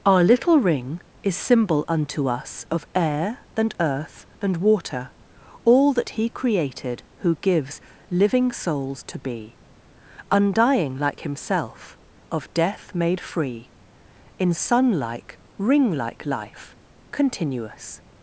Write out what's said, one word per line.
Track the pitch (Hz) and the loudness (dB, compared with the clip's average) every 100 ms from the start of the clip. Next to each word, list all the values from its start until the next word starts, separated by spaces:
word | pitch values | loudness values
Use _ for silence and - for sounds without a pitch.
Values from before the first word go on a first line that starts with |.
Our | 202 190 | 6 6
little | 175 247 349 320 | 6 4 6 4
ring | 196 143 123 165 - - | 4 0 -2 -10 -12 -4
is | 208 - | -4 -4
symbol | - 240 214 151 - | 2 2 4 0 0
unto | 165 147 - 135 | -2 -2 -2 -2
us | 123 - - - | -2 -6 -18 -6
Of | 165 - | -6 -2
air | 185 160 147 180 247 - | -2 0 0 -2 -6 -8
and | - 220 - | -4 -2 -2
earth | 160 139 165 - - - | -2 -2 -6 -14 -20 -6
and | 196 175 | -4 0
water, | 196 214 - 127 127 - - - - - | 2 2 -2 -8 -8 -16 -20 -20 -20 -2
all | - 254 285 | 4 6 4
that | 240 - - | 2 -2 -4
He | 226 | -4
Created | - 247 202 139 - 127 120 - - | -2 0 0 0 -4 -8 -8 -12 -4
who | 170 | -2
gives | 165 190 175 135 - - - - | 0 2 2 0 -12 -18 -20 -4
living | 175 196 254 254 | 2 2 4 0
souls | - - 147 135 135 | -2 -4 -2 -4 -8
to | - 147 | -10 -8
be | 135 117 107 - - - - - - - - | -8 -8 -10 -18 -20 -20 -20 -20 -20 -20 0
Undying | 202 202 196 240 262 143 131 | 2 4 4 2 2 0 0
like | 143 - | -2 -2
Himself, | 143 143 - 185 113 - - - - - - | -8 -8 -2 -2 -2 -10 -20 -20 -20 -20 -8
of | 156 - | -6 -4
death | - 175 208 - | 0 0 -2 -8
made | 175 170 180 | -2 0 -2
free | - - 139 117 120 - - - - - - - | -4 -4 -4 -6 -14 -20 -20 -20 -20 -20 -20 -2
In | 180 | 0
sun | 165 - 240 262 175 | 0 0 2 4 2
like, | 117 117 - - - - | -2 -8 -12 -20 -20 -6
ring | 202 294 254 | 0 2 2
like | 151 117 - | 0 -4 -6
life, | 147 123 104 - - - _ - - | -6 -6 -6 -16 -20 -20 _ -20 -12
continuous. | - 277 - 151 127 107 - - - - - | -2 -2 0 -4 -4 -8 -12 -18 -20 -20 -20